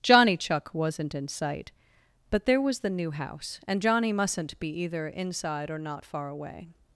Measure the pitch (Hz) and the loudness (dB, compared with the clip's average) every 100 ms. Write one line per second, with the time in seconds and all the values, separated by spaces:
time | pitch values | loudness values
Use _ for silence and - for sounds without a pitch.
0 | - 240 233 175 - 151 - 160 160 156 | 10 8 8 2 0 -2 -2 -2 -2 -2
1 | 151 143 143 - 151 143 - _ _ _ | -6 -6 -8 -4 -4 -6 -12 _ _ _
2 | _ _ _ 208 - 262 269 247 202 180 | _ _ _ 0 4 4 2 0 -2 -2
3 | 165 151 143 - - - - 196 220 226 | -2 -4 -8 -8 -12 -12 -2 2 4 4
4 | 226 202 202 - 156 - 160 165 175 165 | 2 2 0 -2 -6 -6 -6 -4 -4 -4
5 | 156 - 185 175 165 151 151 156 156 147 | -6 -6 -6 -4 -4 -4 -6 -6 -6 -10
6 | - 151 143 147 147 - 165 _ _ | -8 -8 -6 -8 -10 -12 -18 _ _